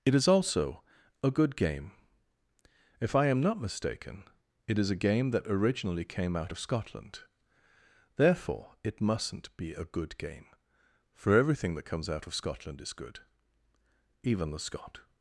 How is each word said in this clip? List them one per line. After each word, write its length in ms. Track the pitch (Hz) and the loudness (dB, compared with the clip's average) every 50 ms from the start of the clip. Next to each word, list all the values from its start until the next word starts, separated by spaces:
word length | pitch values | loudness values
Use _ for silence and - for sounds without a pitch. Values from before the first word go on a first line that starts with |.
| _ | _
It 120 | 135 127 | 6 6
is 120 | 139 135 | 6 6
also 540 | 180 190 190 185 - - 90 76 67 - - _ _ _ _ _ _ _ _ - | 6 6 6 4 2 0 0 0 0 -4 -10 _ _ _ _ _ _ _ _ 0
a 60 | 135 | 2
good 260 | 131 - 156 143 131 | 4 4 2 2 4
game. 360 | - 98 80 73 69 73 95 - - _ _ _ _ _ _ _ _ _ _ _ _ _ _ _ _ _ _ _ _ | 0 0 0 0 -4 -8 -14 -16 -20 _ _ _ _ _ _ _ _ _ _ _ _ _ _ _ _ _ _ _ _
If 160 | 117 110 - | -4 2 2
I 120 | 135 147 | 4 4
am 120 | 143 131 127 | 4 4 4
not 220 | 143 196 233 208 | 2 0 0 -2
mistaken, 640 | 123 98 - - - 65 57 - - - - 101 - - _ _ _ _ _ _ _ | -6 -8 -6 -4 -6 -6 -6 -6 -12 -14 -14 -14 -16 -20 _ _ _ _ _ _ _
It 120 | - 110 104 | 0 2 2
is 100 | 101 92 | 2 2
a 60 | 101 | 0
game 360 | 87 - 101 104 117 131 135 | 2 2 4 4 4 2 2
that 140 | 117 104 - | 0 -2 0
originally 580 | - 101 98 104 120 131 - - 95 87 85 85 | 0 0 2 4 2 2 0 -4 -4 -2 -4 -4
came 300 | - - - 90 90 87 | -6 -4 -2 -2 0 0
out 180 | 85 80 80 | -2 -4 -4
of 80 | 85 - | -8 -10
Scotland; 640 | - - 135 113 107 - - - - 104 - - - _ _ _ _ _ _ _ _ _ _ _ _ _ _ _ _ _ _ | -6 -4 -4 -4 -4 -8 -14 -16 -16 -14 -20 -20 -20 _ _ _ _ _ _ _ _ _ _ _ _ _ _ _ _ _ _
Therefore 600 | - 139 175 175 - - - 65 52 - - - _ - | 4 6 6 6 4 -2 -6 -6 -6 -8 -18 -20 _ -6
it 180 | 110 - - | -6 -2 0
mustn't 540 | 110 104 110 110 - - - - - - _ | 0 0 0 0 -4 -8 -8 -12 -14 -16 _
be 160 | - 92 80 80 | -10 -10 -8 -8
a 120 | - - | -10 -10
good 320 | - - 85 80 78 - - | -6 -4 -6 -6 -6 -8 -10
game. 280 | 78 76 73 76 - _ - _ _ _ _ _ _ _ _ _ _ _ _ | -10 -10 -12 -14 -20 _ -20 _ _ _ _ _ _ _ _ _ _ _ _
For 220 | _ - 107 101 | _ 2 6 6
everything 380 | 113 135 156 151 - - 92 82 | 6 6 4 0 0 -2 -4 -4
that 100 | 73 - | -4 -6
comes 240 | - - 82 78 - | -6 -6 -6 -4 -4
out 180 | 78 76 - | -6 -6 -6
of 80 | - - | -8 -10
Scotland 440 | - - 87 69 - - 80 71 - | -6 -6 -6 -8 -6 -10 -12 -12 -12
is 140 | - - - | -12 -14 -12
good, 280 | - 67 62 - - - _ _ _ _ _ _ _ _ _ _ _ _ _ _ _ _ _ _ _ | -12 -14 -14 -14 -18 -20 _ _ _ _ _ _ _ _ _ _ _ _ _ _ _ _ _ _ _
Even 300 | - 127 113 92 82 76 | 0 0 0 0 0 -4
the 80 | 76 76 | -4 -8
Scot. 420 | - - - - - - - - - _ _ _ | -8 -8 -10 -10 -12 -14 -18 -20 -20 _ _ _